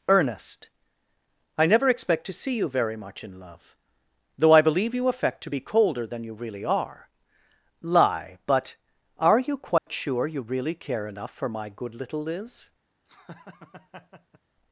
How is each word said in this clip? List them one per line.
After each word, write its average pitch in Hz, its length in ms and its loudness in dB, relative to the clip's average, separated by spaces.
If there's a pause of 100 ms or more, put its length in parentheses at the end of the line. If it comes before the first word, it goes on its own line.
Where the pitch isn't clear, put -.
Ernest, 151 600 0 (880)
I 156 80 4
never 233 240 4
expect 170 360 0
to 190 60 -6
see 262 240 -2
you 196 120 -2
very 120 280 -2
much 101 280 -12
in 95 140 -14
love, 90 380 -20 (640)
though 160 140 8
I 156 100 10
believe 185 320 2
you 247 140 -2
affect - 360 -2
to 147 60 -10
be 135 120 -4
colder 156 460 0
than 117 180 -8
you 113 80 -10
really 104 320 -8
are; 151 440 -4 (760)
lie 95 640 2
but - 300 0 (420)
are 190 220 4
you 285 160 -4
quite - 340 -2
sure 131 360 -2
you 156 140 -6
really 127 340 -4
care 113 320 -6
enough 104 240 -10
for - 200 -8
my 107 200 -8
good 110 260 -10
little 131 260 -8
Liz? 175 480 -8 (2000)